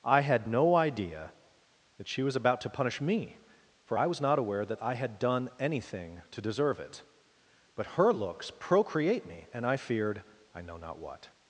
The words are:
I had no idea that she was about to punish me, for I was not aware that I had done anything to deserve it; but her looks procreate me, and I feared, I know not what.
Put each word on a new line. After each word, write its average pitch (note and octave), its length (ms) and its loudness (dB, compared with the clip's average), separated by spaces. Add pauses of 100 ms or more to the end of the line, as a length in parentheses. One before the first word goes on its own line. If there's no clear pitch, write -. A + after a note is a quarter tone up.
I C3+ 180 6
had B2 280 2
no C#3+ 280 4
idea G2+ 580 0 (640)
that G2+ 100 -12
she - 160 -4
was C3+ 140 0
about B2 240 4
to B2 80 -6
punish B2+ 320 -2
me, D#3+ 360 -2 (480)
for A2 140 -2
I B2 100 2
was E3+ 140 -2
not C#3+ 180 4
aware G#2 280 0
that G#2 160 -6
I A#2+ 120 -2
had A#2 240 -4
done B2 300 2 (100)
anything G2+ 640 -4 (100)
to A2 100 -8
deserve A2+ 380 0
it; - 220 -14 (760)
but - 200 -6
her G#3 160 6
looks G2+ 400 -4
procreate F#3+ 720 2
me, - 280 -16
and A#2+ 120 -4
I C3 120 2
feared, G#2+ 440 -2 (320)
I F2 60 -12
know F2 160 -12
not E2 220 -12
what. D2 320 -14 (200)